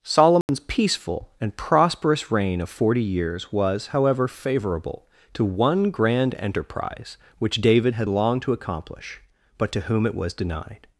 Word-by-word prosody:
Solomon's 155 -3 +5
peaceful 200 - -2
and 105 -2 -5
prosperous 160 0 +2
reign 100 -5 0
of 85 - -6
forty 115 +1 +1
years 90 -1 -4
was, 100 -1 -1
however, 135 -3 +2
favorable 105 - -4 0.3
to 115 - 0
one 140 - +2
grand 125 -2 +2
enterprise 100 -1 -7 0.2
which 110 0 -1
David 120 +2 +5
had 110 -2 -3
longed 110 +5 +1
to 130 - 0
accomplish, 100 -8 -9 0.3
but - - -2
to - - -2
whom 110 -1 0
it 115 - -1
was 85 +1 -5
denied. 85 -5 -8
115 Hz, 145 wpm, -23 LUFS, 100-135 Hz, 0.3 s, Solomon's